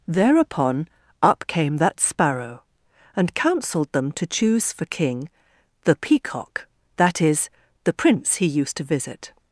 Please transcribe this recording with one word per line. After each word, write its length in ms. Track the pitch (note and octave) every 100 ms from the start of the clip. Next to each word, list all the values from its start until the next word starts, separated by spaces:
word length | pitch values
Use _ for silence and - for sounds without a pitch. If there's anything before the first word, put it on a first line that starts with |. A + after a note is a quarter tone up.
| -
Thereupon 800 | E3+ A3 D#4+ D#4 - C3 C3 E3 _ _ _
up 240 | E3 - -
came 300 | E3+ D3 D3+
that 220 | E3 -
sparrow 640 | - - D#3 C3 A#2+ A#2+ _ _ _ _ _
and 180 | - F3+
counselled 580 | - D#4+ F4+ - E3 C#3+
them 200 | C#3 C3+
to 120 | -
choose 480 | E3 - A3 A3+ -
for 120 | -
King 440 | E3 - D3 B2 D3 _ _ _ _ _
the 120 | -
peacock 720 | D3+ - D4+ - C3 - - - _ _ -
(that 220 | F3 -
is, 300 | D#3+ D3+ - _ _ _
the 100 | -
prince 420 | - E4 A3+ - -
he 100 | F3
used 300 | C#3+ C#3 -
to 60 |
visit). 500 | C#3+ D3 C3+ - - _ _